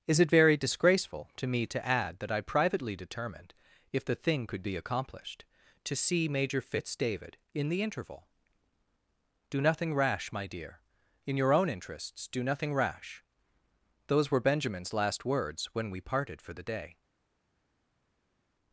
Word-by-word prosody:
Is 160 0 +5
it 175 -3 +7
very 160 -1 +9
disgraceful 170 +8 +3
to 130 - -4
me 120 -3 0
to - - -5
add 120 -9 +1
that 105 - -7
I 105 0 +1
privately 130 - +1
determined - - -9 0.4
(if 135 - -2
the 125 - 0
thing 150 -7 0
could 95 -2 -7
be 95 -3 -3
accomplished) 125 +9 -6 0.4
to 140 - -3
see 165 +2 +2
Major 135 -1 0
Fitz - - -4
David - - -4 0.2
in 145 -1 -2
the 175 +6 0
interval? 215 -1 -7 1.2
"Do 140 - -1
nothing 160 +2 +2
rash, 135 -3 +1
my 100 -2 -5
dear. 85 -4 -11 0.5
In 135 -1 -1
your 135 +1 +4
own 180 +4 +5
interests, 90 - -8
do 125 -1 -3
nothing 145 +2 -1
rash!" 135 -3 -2 0.8
Those 145 0 +3
were 135 - +5
Benjamin's 130 -10 0
last 105 -1 0
words 135 +2 -1
when 115 -3 -3
we 95 - -7
parted 135 +7 -3
for - - -12
the - - -13
day. - - -7
135 Hz, 155 wpm, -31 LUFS, 115-150 Hz, 1.2 s, very